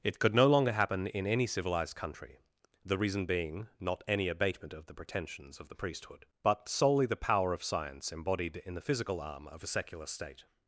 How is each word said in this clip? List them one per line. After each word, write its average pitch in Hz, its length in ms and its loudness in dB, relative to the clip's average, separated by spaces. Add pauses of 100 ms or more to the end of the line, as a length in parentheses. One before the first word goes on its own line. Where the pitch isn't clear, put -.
It 101 140 0
could 110 160 4
no 123 140 8
longer 139 240 6
happen 98 360 0
in 98 200 -2
any 117 180 2
civilized 87 500 -2
country; 67 440 -10 (440)
the 95 140 0
reason 98 300 0
being, 87 400 -2 (120)
not 90 280 0
any 101 200 2
abatement 85 460 -2
of 80 140 -12
the 76 80 -16
pretensions 78 640 -8
of - 100 -14
the - 80 -14
priesthood, - 500 -10 (160)
but - 280 2
solely 139 360 4
the 113 120 -2
power 95 340 2
of 85 120 -4
science, 73 480 -6
embodied 85 460 -2
in 90 180 -10
the 85 60 -6
physical 113 400 -2
arm 73 280 -10
of 76 160 -14
a - 20 -10
secular 85 400 -6
State. - 380 -12 (240)